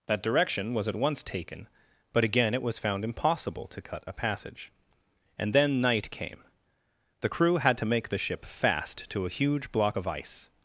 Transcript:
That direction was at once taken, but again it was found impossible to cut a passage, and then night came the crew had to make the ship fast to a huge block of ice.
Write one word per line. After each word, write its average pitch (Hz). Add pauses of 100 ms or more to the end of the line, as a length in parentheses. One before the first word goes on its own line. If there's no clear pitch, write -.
That 107
direction 120
was 107
at 101
once 139
taken, - (460)
but 117
again 113
it 123
was 120
found 101
impossible 117
to -
cut -
a -
passage, - (680)
and 101
then 139
night 120
came - (800)
the 117
crew 170
had 123
to -
make 117
the 101
ship -
fast -
to 95
a 90
huge 143
block 104
of 95
ice. - (160)